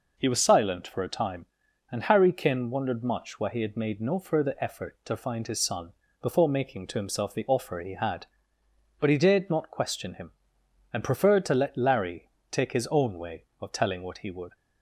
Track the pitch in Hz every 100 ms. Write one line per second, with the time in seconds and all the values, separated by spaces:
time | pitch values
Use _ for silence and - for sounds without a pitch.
0 | _ _ 135 123 - 185 101 92 - -
1 | 92 - 107 90 - _ _ _ _ 120
2 | - 208 185 180 151 131 120 135 131 117
3 | 123 101 - - 101 117 110 113 107 104
4 | 113 185 - 156 139 - 117 - 87 _
5 | - 110 127 117 113 110 - 92 85 _
6 | _ _ 123 - 160 135 131 98 90 120
7 | 98 - 101 - - 131 - 87 90 95
8 | 110 87 - _ _ _ _ _ _ _
9 | 147 143 180 202 190 160 - - 127 -
10 | 92 90 85 _ _ _ _ _ _ 120
11 | 104 131 196 202 190 131 135 - 127 127
12 | 90 87 _ _ _ - 131 123 117 151
13 | 127 87 85 80 _ _ 101 - 110 90
14 | 90 - 101 90 87 _ _ _